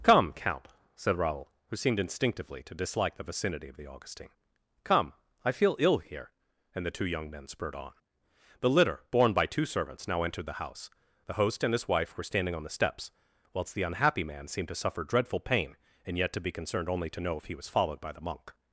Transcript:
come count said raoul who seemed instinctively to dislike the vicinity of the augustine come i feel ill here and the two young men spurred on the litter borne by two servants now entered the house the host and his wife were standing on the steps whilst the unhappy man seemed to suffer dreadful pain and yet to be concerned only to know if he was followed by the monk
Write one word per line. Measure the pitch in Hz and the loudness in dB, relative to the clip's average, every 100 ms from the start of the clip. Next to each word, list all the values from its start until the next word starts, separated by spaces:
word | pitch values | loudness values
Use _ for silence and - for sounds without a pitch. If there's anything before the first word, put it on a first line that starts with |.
come | - 208 85 | 10 8 6
count | - 98 71 - _ _ | -2 -4 -4 -10 _ _
said | - - 87 | -4 0 2
raoul | 82 73 - _ _ | 0 0 -10 _ _
who | |
seemed | 110 135 104 | -2 0 2
instinctively | 90 - 127 - 85 69 | 0 0 -2 -2 -10 -12
to | - | -12
dislike | 82 90 113 92 | -6 -2 0 0
the | - | -2
vicinity | - - 101 78 69 | -8 -4 -4 -4 -8
of | - | -14
the | |
augustine | 71 65 - - - _ _ _ _ _ | -14 -14 -14 -16 -16 _ _ _ _ _
come | - 180 76 - _ _ | 2 4 4 -8 _ _
i | 123 | -2
feel | - 202 - | 4 2 4
ill | 160 127 | 2 2
here | - 73 - _ _ _ _ | -2 -12 -12 _ _ _ _
and | 92 | -4
the | 87 | -4
two | - | -2
young | 95 82 78 | -2 -2 -6
men | 73 67 | -12 -14
spurred | - 80 | -8 -8
on | 71 67 - _ _ _ _ _ - | -8 -12 -14 _ _ _ _ _ 0
the | 127 | 4
litter | 147 139 71 _ | 6 4 2 _
borne | 120 120 | 4 6
by | 92 | 6
two | 82 - 160 | 2 0 0
servants | - 71 - - | 0 -2 -6 -4
now | 87 | 0
entered | 85 90 80 | 0 -2 -8
the | 76 | -6
house | 76 - - _ _ _ - | -8 -10 -18 _ _ _ -8
the | |
host | 95 104 - | 0 0 2
and | 127 | 0
his | 117 - | 0 2
wife | 85 82 - | 0 0 -6
were | |
standing | - 101 90 | -2 0 0
on | 82 | -4
the | 78 | -6
steps | - 80 - - _ _ _ _ | 0 0 0 -16 _ _ _ _
whilst | 95 87 | -6 -4
the | 107 | -2
unhappy | 87 87 143 98 | -4 2 2 2
man | 78 73 73 | -6 -8 -8
seemed | - 85 | -6 -6
to | |
suffer | 82 98 - | -2 -2 -4
dreadful | 76 120 123 92 | 0 0 2 -4
pain | - 123 73 - _ _ - | 0 0 0 -10 _ _ -4
and | 90 | 0
yet | 90 | 0
to | 101 | 0
be | 87 | -4
concerned | 85 80 107 101 | -6 -4 -2 -2
only | 90 82 | -2 -4
to | - | -4
know | 87 78 | -4 -4
if | - | -6
he | 80 | -12
was | - | -2
followed | 110 87 73 | 0 0 -2
by | 78 | -10
the | 76 | -8
monk | 82 76 - _ _ | -8 -8 -12 _ _